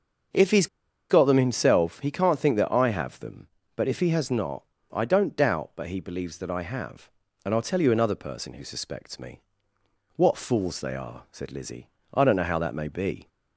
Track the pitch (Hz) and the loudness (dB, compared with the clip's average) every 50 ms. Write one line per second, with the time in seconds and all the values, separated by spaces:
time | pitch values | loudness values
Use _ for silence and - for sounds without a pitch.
0 | _ _ _ _ _ _ - - 196 185 214 208 170 - _ _ _ _ _ _ | _ _ _ _ _ _ 2 2 4 6 6 4 4 2 _ _ _ _ _ _
1 | _ _ - 160 139 139 135 131 131 127 117 - - 139 110 90 85 85 - - | _ _ 6 6 6 8 6 4 4 2 0 2 4 4 6 4 4 0 -4 -6
2 | - 143 - - 185 180 156 127 - 147 120 104 95 - - 123 127 120 104 90 | -8 -6 -2 0 0 0 2 2 2 0 2 2 0 2 2 2 2 2 0 -2
3 | 67 64 - - 55 55 50 50 - _ _ _ _ _ _ - 110 131 120 - | -6 -6 -8 -14 -14 -14 -14 -16 -20 _ _ _ _ _ _ -4 -2 -2 0 0
4 | 180 170 160 165 135 - 127 113 92 71 69 - _ _ _ _ _ _ - 98 | 0 0 0 0 0 -2 -2 -2 -2 -4 -6 -10 _ _ _ _ _ _ -4 -4
5 | 113 117 180 202 202 151 - - 143 120 90 80 - - _ - 76 82 92 95 | 0 2 2 2 2 0 0 0 2 2 2 -2 -4 -8 _ -10 -8 -6 -6 -8
6 | 80 87 87 90 90 85 78 - 92 85 87 90 87 87 127 131 85 57 - - | -6 -6 -6 -6 -6 -6 -8 -10 -8 -6 -4 -6 -6 -6 -8 -8 -8 -10 -12 -18
7 | - _ _ _ _ _ _ _ _ 98 110 113 117 - 185 185 165 127 113 110 | -20 _ _ _ _ _ _ _ _ -2 -2 0 0 0 -2 2 4 4 4 4
8 | 117 107 95 - - 71 62 60 - - 64 67 69 - - - - - 71 - | 2 0 0 -4 -6 -10 -10 -10 -12 -12 -12 -14 -14 -12 -10 -12 -10 -10 -10 -12
9 | - - - - 64 64 65 - _ _ _ _ _ _ _ _ _ _ _ _ | -12 -16 -16 -14 -14 -14 -16 -18 _ _ _ _ _ _ _ _ _ _ _ _
10 | _ _ _ - - - - - - - 123 107 92 87 76 - - 65 65 67 | _ _ _ 2 2 2 2 0 -2 0 0 0 0 -2 -4 -6 -6 -6 -6 -6
11 | 65 58 62 62 - _ _ - 69 67 67 69 65 - 60 60 - _ _ _ | -8 -10 -12 -16 -20 _ _ -12 -12 -10 -8 -10 -10 -10 -12 -14 -16 _ _ _
12 | _ _ - - 139 135 104 92 85 85 85 82 82 71 60 76 76 78 78 85 | _ _ 0 2 2 4 4 2 0 -2 -2 -2 -2 -4 -4 -6 -8 -6 -4 -4
13 | 98 92 - 95 - _ _ _ _ _ _ | -4 -4 -4 -6 -12 _ _ _ _ _ _